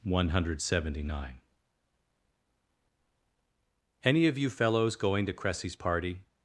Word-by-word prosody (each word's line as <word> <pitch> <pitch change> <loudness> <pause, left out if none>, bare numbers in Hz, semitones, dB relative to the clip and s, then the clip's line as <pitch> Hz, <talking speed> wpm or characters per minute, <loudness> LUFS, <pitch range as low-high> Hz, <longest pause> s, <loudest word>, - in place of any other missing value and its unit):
One 90 -4 +1
hundred 85 -3 -1
seventy 75 -4 -2
nine 65 -4 -9 2.6
"Any 160 +6 +6
of 145 -3 0
you 140 -1 +1
fellows 115 -1 +2
going 100 -2 0
to 95 - -2
Cressy's 90 -1 -4
party?" 90 +1 -3
90 Hz, 110 wpm, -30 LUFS, 85-110 Hz, 2.6 s, Any